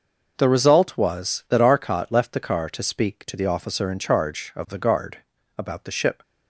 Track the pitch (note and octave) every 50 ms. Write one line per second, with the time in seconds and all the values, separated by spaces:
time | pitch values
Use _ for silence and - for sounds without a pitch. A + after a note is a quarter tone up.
0 | _ _ _ _ _ _ _ - C#3 B2+ C3 B2+ B2+ D3 D3 E3+ F#3 - - -
1 | G#2 F2 F2 F#2 F#2 - - - _ _ - A2+ A#2 B2 C#3 C3+ - - G2 F2
2 | - _ A2+ A#2+ A#2+ - - - - - G2 E2+ D#2+ D#2 - - - - - -
3 | A2 G2 - _ - - - G2 F#2+ F#2+ F2 E2 - A2+ - - G2+ F#2 F#2+ F#2+
4 | - - C3 G2 D#2 D2+ D2+ - - - _ F2 E2+ - G2+ F#2 A#2 A#2 G#2 D2+
5 | - - - - _ _ _ _ _ _ _ - F#2+ G2+ E2+ - _ - - -
6 | - C3+ - _ _ _ _ _ _